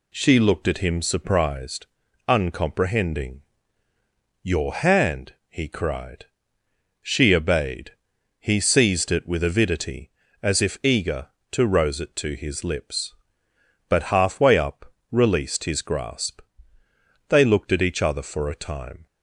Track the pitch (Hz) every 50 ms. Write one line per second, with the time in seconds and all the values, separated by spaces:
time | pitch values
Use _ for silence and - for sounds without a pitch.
0 | _ _ _ - - 156 135 120 110 104 92 - _ 95 85 - 98 87 85 85
1 | 82 - - 90 - - 98 87 78 73 71 67 65 64 - - - _ _ _
2 | _ _ _ _ _ - 127 113 92 85 - - 90 73 - - 92 90 104 113
3 | 95 85 78 76 67 65 64 69 _ _ _ _ _ _ _ _ _ _ _ _
4 | _ _ _ _ _ _ _ _ _ 92 90 80 73 69 - - - 175 190 196
5 | 143 90 71 65 65 - _ _ _ _ - - 80 73 - - - 80 69 64
6 | 64 62 60 _ - _ _ _ _ _ _ _ _ _ _ _ _ _ _ _
7 | _ - - - 139 107 90 82 76 90 87 80 73 65 64 - - - _ _
8 | _ _ _ _ _ _ _ _ - - 107 101 - - - 143 113 104 92 82
9 | - - 87 85 - - 87 82 85 85 85 110 110 90 85 76 - - 65 64
10 | 65 _ _ _ _ _ _ _ - 101 98 - 104 92 - - - 139 131 110
11 | 82 82 76 65 - _ _ _ _ _ - - 127 107 92 85 78 73 71 73
12 | 78 - _ - - 76 71 - 76 76 71 - - 87 78 67 _ _ - -
13 | - - _ _ _ _ _ _ _ _ _ _ _ _ _ _ _ _ 90 87
14 | - - 101 95 92 92 - - 139 135 117 85 73 71 - _ - - _ _
15 | _ _ - 117 123 113 92 78 69 67 - - - 82 78 - - - 80 69
16 | 62 55 - - - - _ - _ _ _ - - _ _ _ _ _ _ _
17 | _ _ _ _ _ _ - 147 139 120 107 95 _ - 95 87 92 90 82 -
18 | 95 78 71 71 67 - - 78 73 73 76 _ - - 78 69 64 62 - -
19 | 80 _ _ _